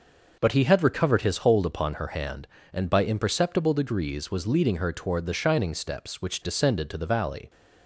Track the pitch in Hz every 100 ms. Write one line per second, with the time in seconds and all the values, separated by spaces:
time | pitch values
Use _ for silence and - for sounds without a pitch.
0 | _ _ _ _ 117 135 127 190 151 -
1 | 151 110 104 - 123 110 87 - 76 76
2 | 80 82 69 69 69 - - - 92 98
3 | 101 107 104 - 175 185 160 147 135 104
4 | 76 71 - 95 90 156 147 85 87 -
5 | - 87 85 85 160 156 90 76 - 69
6 | - - - - 87 - 143 95 76 80
7 | 82 113 80 67 - _ _ _